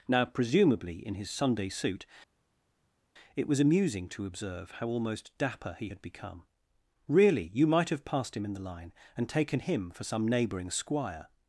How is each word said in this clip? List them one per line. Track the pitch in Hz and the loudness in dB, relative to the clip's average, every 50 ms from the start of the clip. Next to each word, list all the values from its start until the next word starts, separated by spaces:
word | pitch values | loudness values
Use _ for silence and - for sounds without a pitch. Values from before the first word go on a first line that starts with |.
| _ | _
Now, | - 123 123 123 | 2 2 2 2
presumably | - _ - 123 113 131 196 208 156 117 92 - 90 80 90 - | 2 _ -2 0 4 6 6 6 6 4 2 0 -8 -10 -8 -8
in | 107 101 | -6 -6
his | 92 104 - | -6 -6 -8
Sunday | - - 139 131 117 104 98 98 | -4 0 2 2 2 0 -2 -4
suit, | - - - 117 92 - - _ - - - _ _ _ _ _ _ _ _ _ _ _ _ _ _ _ _ _ _ - - _ _ | -6 -4 -4 -4 -4 -4 -10 _ -20 -20 -20 _ _ _ _ _ _ _ _ _ _ _ _ _ _ _ _ _ _ -20 -20 _ _
it | 147 - - | -4 2 2
was | 147 131 | 4 6
amusing | 143 143 160 190 202 156 107 95 87 87 | 6 6 6 6 4 2 0 -4 -8 -8
to | - - 101 | -8 -6 -6
observe | 95 90 - 104 98 90 90 95 - | -6 -6 -6 -8 -6 -6 -8 -10 -12
how | - - 120 | -8 -6 -4
almost | 120 117 120 113 113 107 107 - - _ | -2 -2 -2 -2 -2 -4 -6 -8 -18 _
dapper | _ 143 131 - - - 92 85 - | _ -4 -4 -4 -8 -10 -10 -8 -8
he | 110 | -10
had | 95 98 - | -10 -10 -12
become. | - 87 - - - 92 90 87 - _ _ _ _ _ _ _ _ _ _ _ _ | -14 -16 -14 -12 -14 -14 -14 -14 -20 _ _ _ _ _ _ _ _ _ _ _ _
Really, | - 143 180 208 208 170 113 85 82 95 | 4 6 8 8 8 6 2 -2 -2 2
you | - 165 | 4 4
might | 156 156 170 170 - | 6 6 2 2 0
have | 170 139 _ | -2 -6 _
passed | - - 135 120 - - | -4 -2 -2 -2 -2 -4
him | 117 104 | -6 -4
in | 104 101 | -4 -6
the | 98 | -6
line | 95 92 87 85 85 82 _ _ - - _ | -8 -8 -10 -10 -12 -14 _ _ -20 -14 _
and | - 120 | -6 -6
taken | - - 151 151 - - 131 | -2 0 -2 0 0 -2 -4
him | - - 175 117 92 87 | -2 -2 -2 -2 -4 -6
for | - - 131 | -10 -12 -8
some | - 120 110 110 | -6 -4 -2 0
neighbouring | 110 123 120 120 101 101 92 90 90 | 2 2 2 0 0 -2 -6 -6 -6
squire. | - - - - 147 147 131 101 82 78 73 - _ _ _ | -6 -6 -4 -4 -4 -4 -4 -6 -10 -12 -14 -18 _ _ _